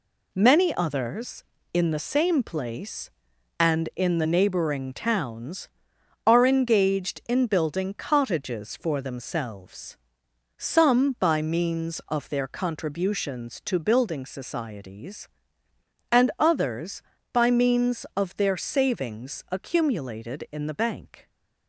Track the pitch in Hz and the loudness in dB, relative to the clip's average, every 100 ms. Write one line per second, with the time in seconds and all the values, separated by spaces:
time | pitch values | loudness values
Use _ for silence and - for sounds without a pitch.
0 | _ _ _ 180 220 311 370 - 165 139 | _ _ _ 4 6 6 4 0 -2 0
1 | 120 190 247 - _ _ _ 180 170 151 | -2 -6 -10 -14 _ _ _ 0 2 0
2 | - 285 349 320 - 160 123 117 202 - | 0 0 2 2 0 -4 -4 -6 -8 -12
3 | - _ _ _ _ _ 165 160 160 - | -14 _ _ _ _ _ 2 2 -2 0
4 | 180 170 160 175 202 180 160 139 131 - | 0 2 2 2 2 2 0 -2 -6 -6
5 | 233 214 131 113 120 185 - _ _ _ | -2 -2 -2 -6 -10 -10 -14 _ _ _
6 | _ _ - 240 254 269 247 214 190 196 | _ _ 4 6 6 2 4 4 4 0
7 | 185 - - 247 240 190 160 190 190 - | -4 -10 -2 0 2 2 2 -2 -4 -6
8 | - 294 269 165 - 113 107 - 170 147 | 0 2 2 -2 -2 -8 -8 -6 -2 -2
9 | 131 123 - 165 123 101 90 - - - | -2 -8 -4 -4 -4 -8 -14 -18 -18 -20
10 | _ _ _ _ _ _ - - 311 247 | _ _ _ _ _ _ 0 4 6 6
11 | 277 247 175 156 156 165 170 165 165 165 | 2 2 2 2 2 0 0 0 -4 -6
12 | - 151 - 143 135 - 180 156 156 151 | -4 -6 -2 -4 -4 -4 -4 -2 -6 -2
13 | 185 208 - 127 117 - - 180 156 240 | -2 -2 -4 -6 -8 -10 -4 -2 2 2
14 | 220 151 127 - 127 131 113 104 95 98 | 2 -4 -6 -10 -8 -6 -6 -10 -12 -12
15 | 143 208 - _ _ _ _ _ _ _ | -12 -14 -20 _ _ _ _ _ _ _
16 | _ 240 254 - 311 277 139 113 175 - | _ 4 4 4 2 4 0 -2 -8 -12
17 | _ _ _ 240 240 240 247 240 247 240 | _ _ _ 0 2 4 4 4 0 -2
18 | - - 190 - 196 185 - 277 262 233 | -6 -4 -4 0 0 0 -2 0 0 0
19 | 123 107 127 - - 185 - 339 311 202 | -4 -6 -10 -12 -8 -8 -2 0 2 0
20 | 131 110 113 143 - 151 147 151 226 131 | -4 -8 -8 -8 -8 -6 -6 -2 -4 -4
21 | 73 - _ _ _ _ | -12 -20 _ _ _ _